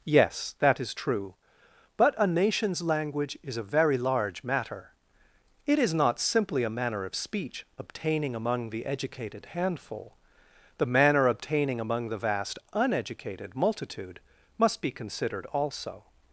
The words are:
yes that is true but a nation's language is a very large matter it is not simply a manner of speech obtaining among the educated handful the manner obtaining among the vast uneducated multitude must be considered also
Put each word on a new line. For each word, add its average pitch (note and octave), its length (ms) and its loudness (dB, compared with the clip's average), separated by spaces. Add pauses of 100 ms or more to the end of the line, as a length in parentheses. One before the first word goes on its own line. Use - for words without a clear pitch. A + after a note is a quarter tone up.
yes C#3 560 4
that C#3 200 4
is B2 160 -6
true G2 420 -4 (640)
but C#4 200 6
a G#3 100 4
nation's F#3 540 0
language D3+ 640 -2
is A#2+ 140 -8
a A2+ 60 -4
very D3 360 2
large A#2+ 460 0
matter A#2+ 460 -4 (760)
it D4 120 4
is G#3 140 2
not D3 280 2
simply C#3+ 420 0
a A2+ 80 0
manner A2+ 340 -2
of F#2 100 -8
speech - 520 -6 (120)
obtaining D3+ 560 -2
among A#2 360 -2
the A2+ 160 -6
educated B2+ 600 -8
handful E3 680 -6 (600)
the - 100 0
manner C#3 400 6
obtaining C3 540 0
among A#2 280 -2
the A2 80 -4
vast G2+ 420 -2 (140)
uneducated A#2 800 -4
multitude C3 680 -2 (360)
must - 240 2
be C3+ 100 0
considered G#2+ 560 -6
also C#3 580 -6 (280)